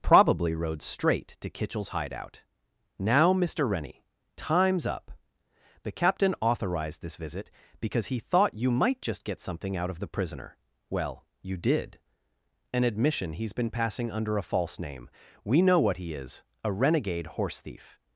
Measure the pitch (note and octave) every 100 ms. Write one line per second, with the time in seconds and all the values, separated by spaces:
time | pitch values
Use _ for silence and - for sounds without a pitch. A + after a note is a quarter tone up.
0 | - E3+ F#3+ F2 E2+ D#2+ D#2+ D#2 - -
1 | D#3+ F#2+ - - - - G#2+ A2 G2+ E2+
2 | C#2+ B1 G1+ - _ _ _ _ _ -
3 | G2 C3 E3+ F#3 F3 - B2+ F2+ C#2 -
4 | _ _ _ - - E3 F#3+ F#3 A#2+ B1
5 | - - _ _ _ _ _ _ G#2+ -
6 | F3 - F#3+ - A2+ A#2 G2 E2+ D#2 -
7 | E2+ - D#2+ F2 - - _ - A2 B2
8 | - B2 _ F3 G3+ G#2+ B2+ A#2+ G#3 C4
9 | - - - F#2 - E2 G2 F#2+ F2+ E2
10 | F2 - F2 D2+ G#1+ _ _ _ _ F#2
11 | D2 B1+ _ _ F#2 F#2 A2+ D3 A1+ -
12 | _ _ _ _ _ _ _ B2 B2 G#2
13 | C#3 - F2 D#2+ A2 - A#2 A#2 A2+ -
14 | A#2 A2 G#2+ G#2+ - G2 E2+ - D#2 C2+
15 | A#1+ _ - - G2+ C#3+ F#3 F3+ A2 F#2
16 | F2 D2 B1+ - _ _ G#2+ G2 C3+ E3
17 | G2+ E2+ D#2+ - F#2+ - D#2+ A#1+ - -
18 | _